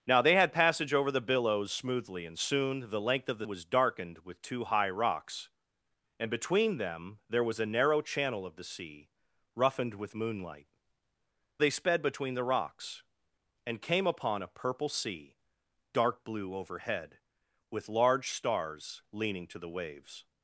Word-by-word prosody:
Now, 125 -1 +8
they 170 - +8
had 185 -3 +7
passage 165 -3 +5
over 140 0 +4
the 130 -1 +1
billows 115 -6 +1
smoothly, 115 -9 -4
and 80 0 -14
soon 135 - 0
the 105 0 -2
length 130 +4 +1
of 130 - -1
the 105 -1 -7
was 100 -5 -7
darkened 90 -6 +1
with 90 +1 -16
two 120 -2 -5
high 105 -2 +3
rocks, 95 - -2 0.7
and 115 -1 -3
between 190 - +2
them 85 +3 -7
there 120 0 +3
was 115 -1 -2
a 110 - +1
narrow 145 +8 +4
channel 135 -11 -2
of 90 - -12
the 90 - -14
sea, 75 -5 -11 0.5
roughened 125 -2 +1
with 105 +1 -9
moonlight. 95 -10 -6 0.9
They 150 - +6
sped 170 +4 +2
between 130 -2 -2
the 125 0 -1
rocks, 130 +1 -2 0.6
and 115 -2 -4
came 180 - +2
upon 105 - 0
a 90 - -8
purple 125 +9 -4
sea, 85 - -4 0.6
dark - - +2
blue 100 -4 -6
overhead, 95 -3 -6 0.5
with - - -6
large 125 +4 +3
stars 80 -1 -3
leaning 105 -5 -4
to - - -13
the 85 0 -11
waves. 80 -5 -10
115 Hz, 160 wpm, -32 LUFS, 95-130 Hz, 0.9 s, Now